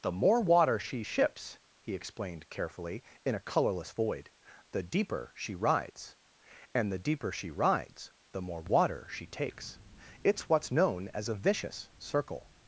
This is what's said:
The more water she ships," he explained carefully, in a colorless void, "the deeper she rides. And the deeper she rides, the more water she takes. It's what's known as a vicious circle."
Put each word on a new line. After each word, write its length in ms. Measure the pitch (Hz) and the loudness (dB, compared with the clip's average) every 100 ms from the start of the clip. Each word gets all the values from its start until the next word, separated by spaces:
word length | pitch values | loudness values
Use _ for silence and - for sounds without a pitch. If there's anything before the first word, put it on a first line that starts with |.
The 80 | 98 | -2
more 300 | 90 143 240 | 2 4 4
water 380 | 185 170 151 110 | 6 6 6 4
she 240 | - 123 | -2 -6
ships," 580 | 107 - 262 - - - _ _ | -2 2 2 2 -16 -16 _ _
he 120 | - | -6
explained 560 | 92 - - 95 85 - | -4 -6 -6 -6 -6 -10
carefully, 540 | - 85 - 85 104 - - | -6 -4 -4 -6 -8 -10 -6
in 100 | 139 | -2
a 60 | 104 | -2
colorless 500 | - 160 123 92 - | 0 2 2 0 -4
void, 400 | - 113 73 - _ - - _ | -2 0 -2 -8 _ -20 -20 _
"the 100 | 101 | -4
deeper 520 | 87 185 214 80 60 | 0 -2 0 -4 -6
she 200 | - - | -10 -8
rides. 600 | 90 110 143 64 - - - _ _ - - - | 0 2 2 -2 -14 -18 -20 _ _ -20 -20 -2
And 200 | 123 104 | 0 0
the 60 | 95 | 0
deeper 340 | 143 156 98 | 0 -2 -2
she 180 | - 90 | -6 -8
rides, 640 | 76 147 143 - - - _ _ | 0 2 2 -4 -14 -18 _ _
the 100 | 95 | -6
more 200 | 90 82 | -4 -6
water 480 | 82 127 170 69 - | 2 4 4 -2 -8
she 160 | - 85 | -12 -12
takes. 540 | - 147 - - - - - - - | -6 -6 -6 -14 -16 -20 -20 -20 0
It's 240 | 190 208 - | 2 2 2
what's 240 | 156 - | 2 2
known 380 | 131 180 90 95 | 2 2 0 -4
as 180 | - 107 | -6 -4
a 80 | |
vicious 560 | 104 135 208 - - - - | 0 0 0 -4 -10 -16 -16
circle." 560 | - 147 - 69 - - | -2 -2 -2 -10 -12 -20